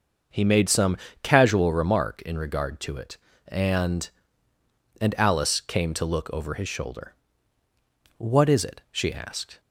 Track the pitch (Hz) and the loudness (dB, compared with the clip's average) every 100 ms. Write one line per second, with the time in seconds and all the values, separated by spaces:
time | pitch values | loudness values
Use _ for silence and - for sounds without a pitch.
0 | _ _ _ - 104 104 101 - 98 87 | _ _ _ -2 4 4 4 2 2 -2
1 | - _ - 139 123 101 87 80 82 101 | -8 _ 2 6 6 4 2 2 2 0
2 | 57 - - 82 76 73 69 69 - 69 | 0 -6 -8 -6 -4 -4 -6 -8 -10 -10
3 | - - _ _ - 95 95 92 90 87 | -12 -18 _ _ -10 -2 0 0 0 -2
4 | - _ _ _ _ _ _ _ _ _ | -6 _ _ _ _ _ _ _ _ _
5 | 110 104 107 82 73 - - 92 82 80 | -2 2 2 2 0 -4 -4 -2 -2 -2
6 | 82 82 - 78 73 76 98 - 65 62 | -2 -4 -4 -8 -8 -8 -8 -8 -8 -10
7 | - _ _ _ _ _ _ _ _ _ | -16 _ _ _ _ _ _ _ _ _
8 | _ _ 117 135 147 143 - - _ - | _ _ 2 4 6 4 0 -10 _ -4
9 | 80 - - - - - _ | -4 -4 -10 -12 -12 -18 _